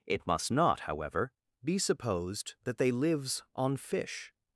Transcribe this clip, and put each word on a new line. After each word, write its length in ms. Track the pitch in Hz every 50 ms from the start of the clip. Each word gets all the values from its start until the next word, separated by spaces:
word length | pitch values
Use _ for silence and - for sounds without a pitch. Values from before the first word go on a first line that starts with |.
| _
It 220 | - - - -
must 240 | - 85 80 - -
not, 300 | 113 143 175 143 82 -
however, 500 | - - 76 76 76 73 - 85 117 131 _ _ _ _ _ _ -
be 140 | 143 185
supposed 760 | 196 - - 165 - - 117 95 87 87 90 104 - - - - _ _
that 140 | 123 120
they 140 | - 135 127
lives 520 | 123 123 143 165 165 147 135 131 - - - _ _
on 220 | - 131 131 139
fish. 560 | 131 - - 202 185 - - - - - - _ _ _ _ _